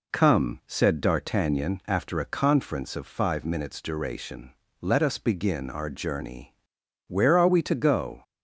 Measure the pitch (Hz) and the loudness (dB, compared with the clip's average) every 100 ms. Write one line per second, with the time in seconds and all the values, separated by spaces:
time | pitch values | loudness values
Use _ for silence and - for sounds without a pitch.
0 | _ - 156 107 62 57 _ - 110 78 | _ 4 6 6 2 -4 _ 2 2 4
1 | 101 80 - 107 78 69 73 95 - 92 | 0 0 0 0 0 0 -2 -4 -2 -4
2 | - 80 71 - 139 147 - 71 - - | -2 -4 -4 0 2 2 0 -6 -6 -8
3 | 71 - 98 78 78 82 71 - - 78 | -10 -2 0 0 -2 -4 -4 -8 -6 -4
4 | 69 58 - 62 62 _ _ _ 90 127 | -4 -6 -10 -14 -16 _ _ _ -2 0
5 | 151 - - 92 101 78 65 76 76 69 | 0 0 -2 0 0 -2 -4 -6 -6 -4
6 | 82 71 60 62 60 _ _ _ _ _ | -4 -4 -6 -12 -16 _ _ _ _ _
7 | _ 95 123 175 175 180 - 135 151 107 | _ 2 4 4 4 2 2 0 2 2
8 | 62 58 _ _ | -2 -10 _ _